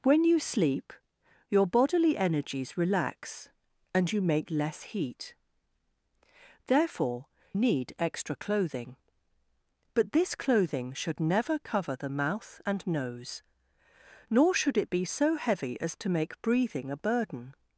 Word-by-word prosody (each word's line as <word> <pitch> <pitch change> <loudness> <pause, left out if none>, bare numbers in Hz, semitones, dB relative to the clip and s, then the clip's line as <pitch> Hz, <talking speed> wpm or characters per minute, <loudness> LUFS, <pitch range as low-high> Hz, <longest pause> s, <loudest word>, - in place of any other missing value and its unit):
When 285 +4 +6
you 335 0 +6
sleep, 165 - 0 0.5
your 195 -1 +4
bodily 300 - +4
energies 145 -8 -1
relax, 180 0 -2 0.4
and 180 -2 +3
you 215 - +1
make 155 -5 +1
less 155 -1 -2
heat, 485 -1 -6 1.3
therefore 255 - +1 0.3
need 200 - +1
extra 165 -3 -3
clothing; 145 -13 -3 1.0
but 220 -4 +2
this 345 +4 +2
clothing 155 - +1
should 160 +2 -4
never 215 - +2
cover 200 - -3
the 140 +2 -7
mouth 145 +10 -3
and 200 -2 -2
nose, 125 -8 -4 0.9
nor 290 +11 +6
should 280 - +2
it 205 - +1
be 180 0 0
so 295 - +1
heavy 195 - -2
as 165 0 -4
to 205 - -6
make 160 -3 -2
breathing 225 - 0
a 140 - -5
burden. 165 - -3
185 Hz, 130 wpm, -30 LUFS, 145-240 Hz, 1.3 s, When